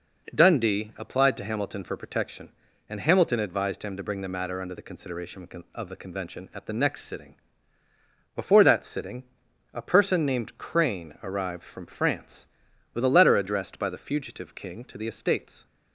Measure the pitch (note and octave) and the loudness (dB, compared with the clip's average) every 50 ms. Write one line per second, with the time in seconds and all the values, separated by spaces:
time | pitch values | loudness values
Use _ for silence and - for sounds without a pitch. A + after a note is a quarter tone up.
0 | _ _ _ _ _ - - A2+ D#3+ F#3+ F3 B2 A2 A2 G2+ G#2 G#2+ G#2+ - - | _ _ _ _ _ -8 4 6 6 8 8 6 4 2 2 0 -2 -6 -10 -12
1 | A2+ _ - C3 C3+ C3+ C3 - G#2 G#2 A2 G#2 G#2 - - G2+ F#2 - G2 F2 | -14 _ 0 2 2 2 2 0 -4 -4 -2 -2 -2 -4 -4 -8 -6 -6 -8 -8
2 | - - - A#2 G#2 - - - - - _ _ _ _ _ _ _ _ G#2+ G2+ | -8 -4 -2 -4 -4 -4 -8 -14 -14 -16 _ _ _ _ _ _ _ _ -8 -2
3 | F2+ D3 F3+ F#3+ E3 - B2 A2+ G#2+ F#2+ F2 G2 G2 G2 - - - G#2 G2 F#2+ | 2 4 6 6 6 4 2 0 0 -2 0 0 0 0 -2 -4 -6 -6 -6 -4
4 | F#2+ G#2 G2+ G2 F#2+ F#2 F#2 F2+ F#2 F2+ F#2 F#2 F#2 F2+ F2+ G#2 - - F#2 - | -4 -4 -4 -4 -4 -4 -4 -4 -4 -4 -4 -6 -6 -6 -8 -10 -10 -12 -12 -12
5 | - F2 F2 F2 F2 - - F#2+ F2+ - - F2+ - _ _ A#2 G#2 F2 F2+ _ | -10 -8 -8 -8 -8 -8 -10 -14 -14 -12 -14 -14 -14 _ _ -10 -8 -8 -10 _
6 | - F#2+ F2 F#2+ F2+ E2+ - F#2 F#2 - - A#2 _ - G#2+ A2+ C#3 C#3+ - - | -12 -8 -6 -6 -6 -6 -10 -12 -12 -12 -14 -12 _ -6 -2 0 0 0 -2 -4
7 | - - F#2+ D2+ D2 - - _ _ _ _ _ _ _ _ _ _ _ _ _ | -10 -8 -10 -10 -10 -16 -20 _ _ _ _ _ _ _ _ _ _ _ _ _
8 | _ _ _ _ _ _ _ - - - G3 G#3+ F#3 C#3+ A#2+ - - - - G2 | _ _ _ _ _ _ _ -10 2 6 8 8 10 8 6 4 0 -6 -8 -6
9 | F2+ F#2 A2 B2 - _ _ _ _ _ _ _ _ _ _ - - - - G3 | -6 -6 -10 -10 -12 _ _ _ _ _ _ _ _ _ _ -12 -4 4 4 4
10 | G3 - F#3+ E3+ D#3 C#3 C3 B2 A2 - - - - - - E3 E3 B2+ G2+ F2+ | 4 4 0 0 2 0 0 -2 -4 -6 -12 -16 -16 -4 0 0 0 0 -2 -4
11 | E2+ D#2 - - - G2 F#2+ G2 F#2+ F#2 F2 F2 - - - - F2+ - - - | -8 -12 -14 -10 -10 -4 -4 -4 -4 -4 -6 -8 -12 -14 -12 -12 -12 -12 -6 -2
12 | D#3+ D#3+ A2 D#2+ - - - - - _ _ _ _ _ _ _ _ _ _ B2 | -2 -2 -2 -4 -8 -18 -20 -20 -20 _ _ _ _ _ _ _ _ _ _ 0
13 | A#2+ C3 C3+ F3 F#3 D3 A#2 G#2 F#2+ F#2+ G#2 G2 F#2 - - - G#2 F#2+ F2 E2 | 0 4 6 6 8 8 6 4 2 0 -2 -2 -2 -6 -6 -4 -4 -4 -4 -6
14 | - - C#3 D3+ C3+ - - - F#2 - _ - - F#2 F2 G#2+ B2 - - G#2 | -6 -4 -4 -4 -4 -6 -10 -10 -12 -10 _ -12 -10 -10 -8 -10 -12 -12 -10 -8
15 | A2 A2+ - - - F3+ D3+ G#2 - - - - - _ _ _ _ _ | -8 -6 -8 -4 0 0 0 0 -2 -12 -20 -20 -20 _ _ _ _ _